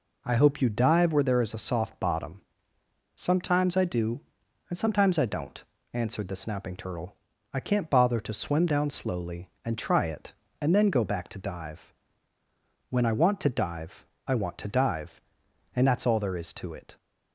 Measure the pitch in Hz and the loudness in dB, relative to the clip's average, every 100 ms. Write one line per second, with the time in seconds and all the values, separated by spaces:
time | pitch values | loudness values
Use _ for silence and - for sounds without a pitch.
0 | _ _ 127 120 147 147 123 107 131 170 | _ _ -2 4 4 4 0 4 4 4
1 | 175 151 131 123 113 107 - 117 110 - | 4 2 2 2 0 -2 -2 -2 -2 -2
2 | 92 82 78 92 _ _ _ _ _ _ | -2 -2 -4 -12 _ _ _ _ _ _
3 | _ - - 180 - 180 185 185 185 120 | _ -6 0 0 2 2 2 2 0 0
4 | 110 123 _ _ _ _ _ 175 220 202 | 0 -4 _ _ _ _ _ -2 0 2
5 | 196 170 117 85 69 - - _ _ 120 | 4 2 0 -2 -6 -12 -20 _ _ -4
6 | 113 - 95 95 - 101 95 90 92 85 | -4 -4 -6 -6 -4 -6 -6 -8 -8 -6
7 | 90 _ _ _ _ 135 - 208 160 131 | -8 _ _ _ _ -8 -2 -2 4 4
8 | 123 117 - 110 - 147 170 147 147 - | 4 2 -2 -6 -2 0 2 0 0 -2
9 | 113 90 87 87 90 _ 120 113 - 175 | -2 -4 -4 -8 -10 _ -6 -6 0 0
10 | 85 78 - _ _ _ 151 190 214 135 | 0 -6 -12 _ _ _ 2 2 4 2
11 | 101 98 - 101 98 87 78 78 - _ | 0 -4 -6 -8 -8 -8 -10 -12 -18 _
12 | _ _ _ _ _ _ _ _ _ 127 | _ _ _ _ _ _ _ _ _ 0
13 | 117 110 175 202 139 - 90 82 82 - | 2 2 2 2 0 0 -2 -4 -10 -12
14 | _ _ - 127 92 - 104 127 131 80 | _ _ -4 -2 -2 -6 -2 0 0 -2
15 | 80 - _ _ _ _ _ 127 131 127 | -8 -16 _ _ _ _ _ 2 2 2
16 | 123 110 101 90 85 - 87 76 - - | 2 2 0 -2 -4 -6 -8 -10 -14 -20
17 | _ _ _ | _ _ _